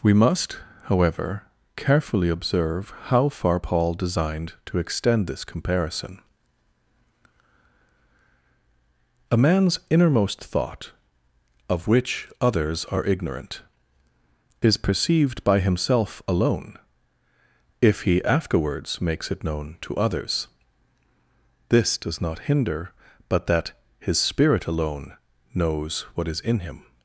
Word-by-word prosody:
We 105 -2 +7
must, 120 - +4 0.3
however, 95 +2 0 0.3
carefully 135 - +2
observe 85 +2 -2 0.2
how 130 +3 +4
far 90 -10 0
Paul 85 -1 0
designed 80 -2 -3
to - - -4
extend 115 -5 +1
this - - -7
comparison. 90 -3 -4 3.1
A - - +6
man's 170 +7 +5
innermost 140 - +4
thought, - - -5 0.8
of 90 0 -2
which 125 +3 +2
others 80 - +1
are 95 -1 -2
ignorant, 90 -9 -4 1.0
is 110 -3 +6
perceived 130 - +1
by 100 0 +5
himself 100 +4 +1
alone: 90 -2 0 1.0
if 105 -4 +5
he 90 -2 +2
afterwards 85 - 0
makes 80 -2 -3
it - - -7
known 75 +1 -6
to - - -8
others, - - -1 1.2
this 120 -2 +5
does 80 - -6
not 85 - -5
hinder 90 - 0 0.4
but - - 0
that 85 -1 +1 0.3
his - - +1
spirit - - +3
alone 80 -4 -4 0.4
knows 80 -2 -1
what 85 0 -3
is 80 0 -4
in 115 -1 0
him. 85 -7 -12
90 Hz, 110 wpm, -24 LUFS, 80-115 Hz, 3.1 s, We